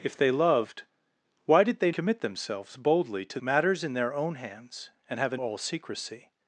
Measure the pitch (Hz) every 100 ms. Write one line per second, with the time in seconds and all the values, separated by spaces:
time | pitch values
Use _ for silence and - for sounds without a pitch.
0 | 139 - 135 135 170 135 107 - - _
1 | _ _ _ _ - 160 208 247 180 165
2 | 175 220 110 95 - 101 101 131 135 165
3 | 139 98 98 131 127 143 180 180 156 127
4 | 120 143 160 147 120 104 123 - - _
5 | _ 113 131 127 123 104 - 165 - 104
6 | - 117 _ _